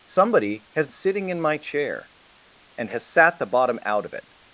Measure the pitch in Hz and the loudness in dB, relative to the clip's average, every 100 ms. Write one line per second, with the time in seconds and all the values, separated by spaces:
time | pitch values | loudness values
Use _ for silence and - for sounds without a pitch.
0 | - 180 208 202 104 107 _ 160 143 - | 0 2 4 4 2 -6 _ -4 -2 -2
1 | 190 196 190 175 156 151 - 143 135 67 | -2 -2 -4 -2 -2 -2 -4 -4 -4 -6
2 | - _ _ _ _ _ _ - 110 113 | -10 _ _ _ _ _ _ -10 -6 -6
3 | - 170 165 170 110 123 127 117 104 104 | 0 4 4 2 0 2 2 0 -2 -2
4 | 87 - - _ _ | -2 -12 -16 _ _